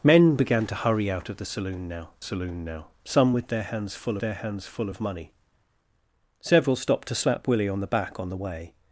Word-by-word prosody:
Men 165 +1 +9
began 120 -4 +3
to - - -5
hurry 110 -3 +1
out 90 -3 -5
of - - -7
the - - -8
saloon 95 -2 -6
now 85 0 -10
saloon 90 -3 -6
now, 80 0 -9 0.2
some 130 -3 +5
with 120 0 -1
their 115 -2 -2
hands 105 -2 -6
full 115 -4 -4
their 110 +1 -3
hands 100 -2 -7
full 115 -4 -5
of 95 - -10
money. 90 -7 -6 1.1
Several 160 -6 +5
stopped 130 - 0
to - - -3
slap - - 0
Willie 110 -5 +3
on 100 0 -3
the 100 - -3
back 110 -5 -2
on 95 - -6
the 95 - -6
way. 85 -4 -8
100 Hz, 215 wpm, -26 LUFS, 90-120 Hz, 1.1 s, Men